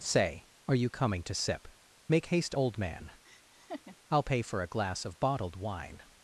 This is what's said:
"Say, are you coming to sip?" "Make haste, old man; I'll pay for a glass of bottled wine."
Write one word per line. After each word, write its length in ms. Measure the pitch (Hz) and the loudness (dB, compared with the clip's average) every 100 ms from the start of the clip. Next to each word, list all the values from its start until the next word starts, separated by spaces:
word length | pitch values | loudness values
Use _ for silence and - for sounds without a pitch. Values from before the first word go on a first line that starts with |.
"Say, 440 | - 127 90 76 - - - | 4 4 4 -2 -16 -10 2
are 60 | |
you 160 | 131 120 | 2 2
coming 320 | - 123 92 | 2 0 0
to 100 | - | -4
sip?" 320 | 101 - - - - - - - | -4 -2 -2 -6 -20 -20 -16 2
"Make 240 | 160 - | 2 4
haste, 220 | 175 - | 0 0
old 220 | 139 131 104 | 0 0 0
man; 340 | 92 71 78 - - - - - - 330 - 185 - | -4 -4 -14 -18 -20 -20 -20 -20 -12 -12 -12 -20 0
I'll 140 | 151 | 0
pay 180 | - 127 | 2 0
for 180 | 110 104 | 0 -2
a 60 | 87 | -2
glass 380 | 110 98 92 | 0 0 -2
of 120 | - 85 | -8 -2
bottled 340 | 131 135 90 | 0 0 -4
wine." 460 | 90 104 90 67 - - - | -4 -6 -6 -10 -14 -18 -20